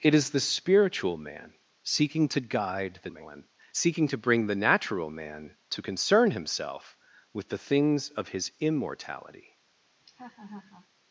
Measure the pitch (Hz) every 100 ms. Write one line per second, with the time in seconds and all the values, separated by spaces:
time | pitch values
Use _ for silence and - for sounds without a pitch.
0 | 156 151 135 139 - - - 196 196 -
1 | 92 82 73 73 - _ _ _ - -
2 | 151 160 151 143 120 120 98 95 95 92
3 | 92 78 78 73 - _ _ - 170 165
4 | 151 127 123 117 104 101 110 190 - 98
5 | 78 78 78 76 76 _ _ - - 95
6 | - 208 240 107 76 - 73 69 - _
7 | _ - _ 107 - 101 - 143 147 147
8 | - - 98 95 - _ 156 156 90 67
9 | - 67 - - - _ _ _ _ _
10 | _ _ 247 240 208 202 190 185 196 _
11 | _